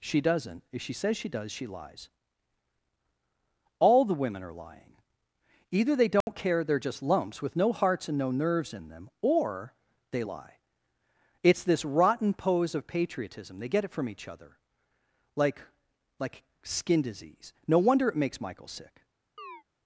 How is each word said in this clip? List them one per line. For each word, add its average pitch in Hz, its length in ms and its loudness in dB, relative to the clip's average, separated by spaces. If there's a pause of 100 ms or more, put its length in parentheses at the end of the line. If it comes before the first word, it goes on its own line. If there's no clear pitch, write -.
"She - 180 0
doesn't. 139 440 -2 (100)
If 123 80 -6
she - 120 -10
says 214 220 -2
she 214 140 -8
does 110 220 -8
she - 160 -8
lies. 82 420 -14 (1700)
All 240 240 8
the 202 100 0
women 117 300 -2
are 90 80 -10
lying. 82 460 -16 (760)
Either 226 240 2
they 240 140 6
don't 202 260 2
care 170 280 0
they're 147 160 0
just - 220 -6
lumps, 139 400 0
with 139 140 -6
no 196 160 4
hearts 185 380 0
and 151 80 0
no 135 140 0
nerves 160 420 0
in 87 160 -12
them 85 200 -16 (120)
or 127 520 0 (360)
they 123 140 -2
lie. 87 320 -10 (880)
"It's 175 200 6
this 170 200 2
rotten 190 500 4
pose 175 420 0
of 143 120 -4
patriotism. 107 720 -6
They 120 100 -8
get 202 140 2
it 196 80 -10
from 139 160 -4
each 104 220 -10
other, 82 300 -18 (760)
like 143 260 2 (580)
like - 240 -8 (200)
skin - 400 2
disease. 95 500 -10 (140)
No 160 120 6
wonder 254 280 4
it 175 80 -2
makes 143 240 -2
Michael - 300 -10
sick." - 340 -18 (840)